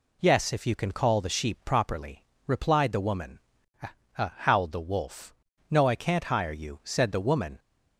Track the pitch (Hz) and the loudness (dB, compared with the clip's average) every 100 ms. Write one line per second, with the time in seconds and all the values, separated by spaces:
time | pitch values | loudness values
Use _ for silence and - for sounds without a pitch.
0 | _ _ 175 131 - 117 - 107 101 - | _ _ 4 4 2 -4 -2 -2 -2 0
1 | 123 110 92 - 120 - - 123 104 80 | 2 2 0 -2 -2 -4 -2 0 0 -6
2 | 73 69 _ _ - 131 - 151 139 101 | -8 -16 _ _ -4 -2 4 4 4 0
3 | 98 95 69 - _ _ _ _ - _ | 0 -2 -6 -14 _ _ _ _ -16 _
4 | _ - 98 - - 110 87 87 82 98 | _ -6 -6 -2 2 4 2 -6 -2 -2
5 | 73 - - _ _ _ _ 151 135 117 | -4 -12 -20 _ _ _ _ 2 4 2
6 | - 175 - 120 85 76 76 71 - - | 0 -2 0 -2 -2 -6 -10 -12 -6 0
7 | 120 95 104 156 82 69 _ _ _ | 0 0 0 0 -2 -10 _ _ _